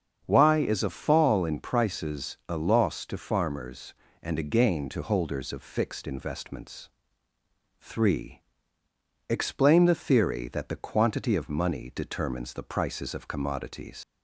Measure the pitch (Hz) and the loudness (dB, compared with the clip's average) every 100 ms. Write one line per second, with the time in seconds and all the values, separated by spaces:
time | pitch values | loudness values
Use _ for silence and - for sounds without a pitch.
0 | _ _ - 107 151 156 143 107 98 - | _ _ 2 6 6 4 0 0 -2 -4
1 | - 156 147 104 82 71 - 123 110 - | 2 4 4 2 0 -4 -2 0 0 -2
2 | 78 73 - - - 82 82 117 92 - | -6 -6 -8 -14 -6 -2 2 4 2 -2
3 | - 98 - 104 82 71 64 64 - _ | -10 -10 -4 -2 -2 -4 -8 -12 -18 _
4 | _ _ 85 78 76 110 123 80 69 - | _ _ -4 -4 0 2 2 2 -4 -6
5 | 73 101 80 71 65 69 - - 101 - | -2 0 0 -4 -6 -10 -8 -4 -4 -6
6 | - 67 73 67 - 65 57 - - _ | -8 -6 -6 -8 -10 -12 -12 -18 -20 _
7 | _ _ _ _ _ _ _ _ - - | _ _ _ _ _ _ _ _ -10 2
8 | 110 71 57 67 _ _ _ _ _ _ | 4 2 -4 -18 _ _ _ _ _ _
9 | _ _ - 113 - - 135 170 175 170 | _ _ -6 -4 -4 2 6 8 6 2
10 | - 127 85 60 60 - - 80 - 107 | 4 4 4 -2 -4 -6 -6 -8 -4 2
11 | 113 - 117 92 76 73 87 67 60 - | 2 0 0 0 0 0 0 -2 -6 -8
12 | 73 - 73 64 60 - - - 78 - | -6 -4 -4 -4 -6 -10 -6 -2 -2 -4
13 | 69 73 - 73 71 69 - - 57 - | -8 -8 -8 -6 -4 -4 -8 -10 -12 -14
14 | - _ | -20 _